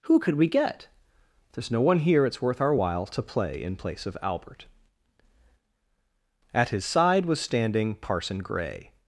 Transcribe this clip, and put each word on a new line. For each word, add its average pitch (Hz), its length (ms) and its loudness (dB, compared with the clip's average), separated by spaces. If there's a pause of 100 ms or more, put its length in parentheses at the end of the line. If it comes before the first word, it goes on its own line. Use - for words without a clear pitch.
"Who 320 180 4
could 160 160 0
we 156 120 4
get? - 400 -2 (640)
There's - 180 -8
no 117 100 2
one 175 180 4
here 151 260 6
it's - 160 -2
worth 123 200 0
our 143 140 4
while 90 340 0
to - 160 -6
play 82 380 -4
In 90 140 -4
place 82 300 -8
of 95 160 -8
Albert." - 460 -6 (1900)
At 120 160 2
his 101 160 -4
side 180 400 2
was 165 160 0
standing 110 540 0
Parson 95 440 -4
Grey. 69 540 -8 (160)